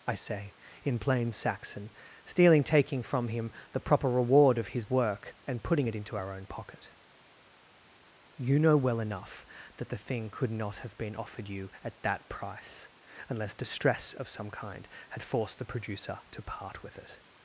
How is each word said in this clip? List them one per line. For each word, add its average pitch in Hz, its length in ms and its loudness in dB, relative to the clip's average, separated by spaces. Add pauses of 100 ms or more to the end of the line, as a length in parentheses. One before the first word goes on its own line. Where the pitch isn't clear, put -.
I 120 80 0
say, 101 380 -6 (300)
in 127 140 0
plain 120 340 2
Saxon, - 600 -2 (340)
STEALING 170 380 8
taking 139 400 4
from 120 240 0
him 113 240 -4 (200)
the 135 80 -2
proper 143 300 2
reward 127 480 6
of 113 120 -4
his 113 200 -4
work, 120 460 0 (100)
and 127 180 -4
putting 143 260 2
it 107 80 -2
into 107 220 -6
our 95 200 -4
own 95 100 -10
pocket. - 460 -12 (1400)
You 139 240 2
know 156 180 8
well 123 220 2
enough 107 460 -6 (320)
that 120 120 -6
the 117 80 -4
thing 113 320 -6
could 113 220 -2
not 110 260 -4
have - 200 -12
been 107 180 -6
offered 107 340 -8
you 98 240 -8 (120)
at - 200 -10
that - 240 -2
price, - 600 -10 (400)
unless 107 240 -2
distress - 600 0
of - 140 -8
some 107 220 -6
kind 101 380 -12 (220)
had - 140 -10
forced - 340 -2
the 120 80 -8
producer 101 540 -6 (120)
to - 100 -12
part - 420 -12
with - 140 -16
it. - 240 -18 (220)